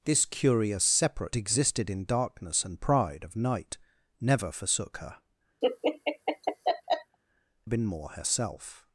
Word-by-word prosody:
This 150 -2 +6
curious 110 - +2
separate 125 - +4
existed 115 +1 +2
in 95 -1 -5
darkness 120 -10 0
and 90 -3 -11
pride 140 - +1
of 80 - -16
night, 120 -3 -3 0.4
never 135 +3 +2
forsook - - -1
her. - - -14 2.4
Been 115 0 -1
more 80 -7 -6
herself. - - -2
115 Hz, 105 wpm, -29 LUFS, 95-125 Hz, 2.4 s, This